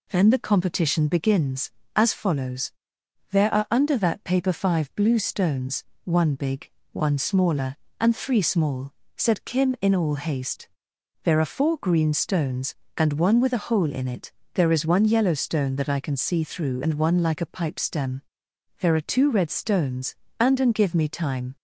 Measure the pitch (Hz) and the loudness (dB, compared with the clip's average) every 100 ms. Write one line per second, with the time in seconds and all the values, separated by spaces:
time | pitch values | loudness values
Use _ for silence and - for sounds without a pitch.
0 | _ 180 202 240 - 196 175 - 127 - | _ 4 4 4 2 0 0 -2 -2 0
1 | 151 175 220 202 139 131 - - _ - | 0 2 2 2 0 -4 -8 -14 _ 0
2 | 226 - 202 143 131 127 - _ _ _ | 0 0 -2 -2 -4 -6 -10 _ _ _
3 | _ _ _ 196 208 214 214 247 294 262 | _ _ _ 0 2 0 0 0 2 2
4 | 185 - - 180 185 175 190 165 151 - | 0 -2 0 0 0 0 0 0 0 0
5 | 208 233 - - 175 135 127 - - - | 2 2 -2 -2 0 0 -4 -8 -12 -14
6 | - 170 160 139 135 135 - _ _ - | -2 2 2 0 -2 -4 -8 _ _ -2
7 | 151 143 - 190 180 143 131 139 - _ | 0 0 0 2 2 0 -4 -8 -20 _
8 | 233 226 - 240 170 170 151 131 135 _ | 0 0 0 0 2 0 0 -2 -8 _
9 | - - - 220 - 254 269 247 196 190 | -20 -4 -2 -2 -2 0 0 0 0 2
10 | 156 143 151 131 127 - - _ _ _ | 0 -2 -2 -4 -6 -12 -16 _ _ _
11 | _ _ - 156 160 - 302 330 185 170 | _ _ 0 2 0 0 0 0 0 2
12 | 156 151 - 180 139 127 131 - - - | 2 0 -2 -2 0 -4 -6 -12 -18 -2
13 | 156 147 175 233 262 233 - 226 156 131 | -2 2 2 2 2 -2 -2 0 0 -2
14 | 127 123 - _ - - 165 160 160 185 | -6 -6 -12 _ -8 0 2 2 2 2
15 | 214 226 202 151 - 160 139 135 143 143 | 4 2 2 0 -2 0 0 -2 -2 -2
16 | - 139 - 170 156 - 143 127 160 151 | -2 -4 -2 -2 -2 -4 -4 -2 -2 0
17 | 160 180 170 156 170 - 160 - - 156 | 0 2 0 -2 -6 -4 -6 -6 -6 -4
18 | 131 131 _ _ _ _ _ _ 175 160 | -4 -6 _ _ _ _ _ _ 0 0
19 | - 254 285 220 170 - - 196 139 127 | 0 0 2 2 0 -4 -2 0 0 -4
20 | 127 - - _ 247 262 254 220 196 165 | -8 -14 -20 _ 0 2 2 2 2 2
21 | 151 - 151 127 123 135 | -2 -2 -2 -2 -6 -8